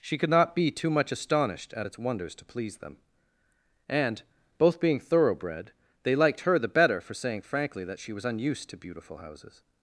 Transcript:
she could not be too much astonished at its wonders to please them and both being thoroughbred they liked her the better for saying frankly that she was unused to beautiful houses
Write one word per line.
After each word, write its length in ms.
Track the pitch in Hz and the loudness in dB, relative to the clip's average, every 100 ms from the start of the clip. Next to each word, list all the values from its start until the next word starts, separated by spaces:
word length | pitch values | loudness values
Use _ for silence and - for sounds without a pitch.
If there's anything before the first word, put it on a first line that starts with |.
she 160 | - 151 | -6 -2
could 120 | 160 | 4
not 260 | 165 165 | 4 4
be 160 | - 160 | 2 0
too 180 | - 165 | 0 0
much 220 | 151 139 | 2 0
astonished 600 | 123 - 151 131 87 - | -4 0 2 2 -4 -10
at 120 | - | -8
its 140 | 104 - | -8 -6
wonders 360 | 120 113 85 - | -4 -4 -6 -12
to 80 | |
please 320 | - 120 110 90 | -12 -8 -8 -10
them 220 | 78 73 _ _ _ _ _ _ _ _ - | -18 -18 _ _ _ _ _ _ _ _ -6
and 340 | 139 131 107 _ _ _ _ | -2 -2 -6 _ _ _ _
both 240 | 165 165 | 4 4
being 200 | 165 139 | 0 0
thoroughbred 720 | - 165 143 87 87 80 90 _ _ _ | 2 4 4 0 -6 -10 -14 _ _ _
they 100 | 127 | -2
liked 260 | 135 156 - | 4 4 2
her 180 | 180 175 | 0 2
the 100 | 113 | 2
better 320 | 156 165 92 | 4 4 2
for 120 | - | -6
saying 280 | 107 127 107 | -8 -6 -6
frankly 400 | - 139 147 98 | -6 -4 -4 -6
that 140 | 90 98 | -10 -10
she 140 | - | -10
was 120 | 101 | -8
unused 440 | 123 113 135 - - | -6 -4 -4 -6 -10
to 80 | 92 | -14
beautiful 400 | 90 82 - 78 | -14 -14 -16 -16
houses 480 | 82 73 - _ _ _ | -14 -16 -20 _ _ _